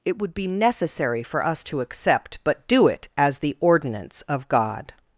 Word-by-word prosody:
it 370 -3 -2
would 205 -5 -5
be 195 0 -5
necessary 185 - +1
for 150 +6 -4
us 160 - +1
to 145 -4 -4
accept 125 - 0
but - - -2
do - - +6
it - - -3
as 140 -1 +2
the 145 -1 -4
ordinance 145 - +1
of 140 -2 -6
God. 110 -1 -1
150 Hz, 185 wpm, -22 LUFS, 125-185 Hz, -, do